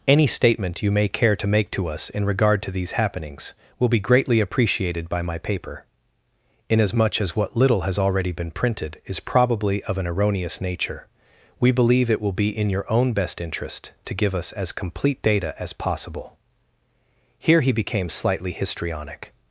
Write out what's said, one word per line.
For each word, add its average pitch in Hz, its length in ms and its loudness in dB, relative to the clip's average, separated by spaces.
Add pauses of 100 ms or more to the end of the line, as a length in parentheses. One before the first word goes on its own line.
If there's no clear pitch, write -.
Any 147 180 6
statement 107 560 0
you 101 100 2
may 104 160 2
care 107 280 0
to 101 120 -4
make 104 240 2
to 92 160 -2
us 76 220 -4
in 104 160 -2
regard 104 380 2
to - 80 -6
these 92 220 -4
happenings 80 600 -4 (240)
will 123 120 0
be 113 100 2
greatly 123 400 2
appreciated 92 680 0
by 87 140 -2
my 85 160 -4
paper. 82 480 -6 (840)
Inasmuch 110 520 2
as 101 140 0
what 104 200 -2
little 117 260 4
has 95 180 0
already 95 320 0
been 85 180 -6
printed 82 560 -4
is 95 140 -4
probably 107 640 2
of 95 160 -2
an 90 80 -2
erroneous 92 520 0
nature, 90 480 -6 (520)
we 123 120 6
believe 123 380 4
it 113 120 2
will 101 120 0
be 101 160 0
in 104 220 0
your 95 200 -2
own 120 220 2
best 98 260 0
interest - 520 -6 (140)
to - 100 -4
give 95 180 0
us 90 200 -2
as 95 180 -2
complete 127 500 -4
data 95 380 0
as - 140 -2
possible." - 640 -4 (1000)
Here 160 240 4
he 127 100 2
became 104 380 -2
slightly 92 420 -2
histrionic. 80 800 -6 (200)